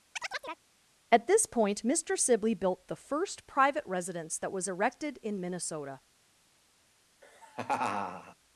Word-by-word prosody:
At 235 -1 +8
this 435 +3 +6
point 210 -2 +1
Mister 320 +9 +2
Sibley 230 - +4
built 185 -3 -2
the - - -7
first 310 +9 -5
private 285 +2 +4
residence 180 -3 -4
that - - -6
was 190 -1 -3
erected 240 - -2
in 210 -3 -4
Minnesota. 160 -7 -6
215 Hz, 105 wpm, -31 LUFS, 180-280 Hz, -, At